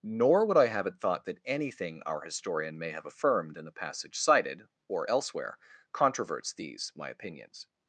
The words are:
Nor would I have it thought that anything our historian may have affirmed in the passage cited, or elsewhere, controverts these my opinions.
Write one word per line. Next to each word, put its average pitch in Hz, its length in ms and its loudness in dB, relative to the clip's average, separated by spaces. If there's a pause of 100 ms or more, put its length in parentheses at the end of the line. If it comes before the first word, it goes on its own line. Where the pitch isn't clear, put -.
Nor 123 420 6
would 202 120 4
I 131 100 8
have 107 180 0
it - 140 -2
thought 92 260 0
that 90 180 -8
anything 127 600 -6
our 76 160 -4
historian 80 560 -6
may 80 140 -6
have 78 160 -10
affirmed 82 500 0
in 80 80 -10
the 78 60 -12
passage - 440 -10
cited, 107 520 2 (200)
or 87 220 -2
elsewhere, 117 500 -2 (360)
controverts 98 600 0
these 69 420 -10
my 71 140 -10
opinions. 73 580 -14 (200)